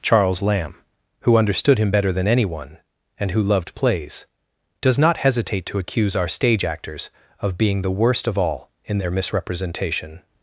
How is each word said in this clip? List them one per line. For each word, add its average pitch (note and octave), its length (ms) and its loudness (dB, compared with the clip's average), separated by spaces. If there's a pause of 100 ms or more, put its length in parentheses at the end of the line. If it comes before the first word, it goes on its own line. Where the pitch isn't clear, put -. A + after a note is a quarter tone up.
Charles F#2+ 400 2
Lamb, G2 340 -2 (460)
who A#2 160 4
understood G#2+ 420 4
him G#2+ 120 2
better G2 220 2
than F#2 160 0
anyone E2+ 500 -2 (420)
and G2 120 -2
who G#2+ 120 0
loved G2 320 0
Plays F2 500 -2 (560)
does C3 160 2
not D#3+ 200 2
hesitate A2+ 480 0
to - 120 -6
accuse G2 380 0
our F2+ 120 -2
Stage A#2 360 0
Actors D#2 460 -6 (320)
of F#2+ 160 -2
being G2 240 2
the F#2+ 100 -2
worst A2+ 360 0
of G2 100 -2
all D#2+ 340 -4 (140)
in G#2 120 -2
their F2+ 140 -2
misrepresentation. F2 1120 -4 (220)